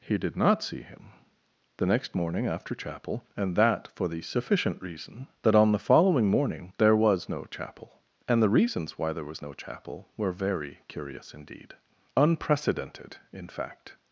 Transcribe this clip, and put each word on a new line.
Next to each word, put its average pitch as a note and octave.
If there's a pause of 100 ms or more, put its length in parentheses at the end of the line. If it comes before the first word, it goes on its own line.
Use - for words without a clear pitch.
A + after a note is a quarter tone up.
He G#2+
did E2+
not E3+
see B1+
him - (640)
the -
next G#2
morning F2
after F2
chapel, - (140)
and F#2+
that G#2+
for F#2+
the E2
sufficient -
reason F#2 (160)
that A2
on G#2+
the G#2
following C#3+
morning F#2+
there A2
was G#2+
no D#2+
chapel. - (260)
And A#2
the A2
reasons A2+
why D#2+
there D#2
was D2
no D2
chapel C#2
were G2+
very F2
curious C#2+
indeed D2 (420)
unprecedented, C3+ (140)
in -
fact. - (160)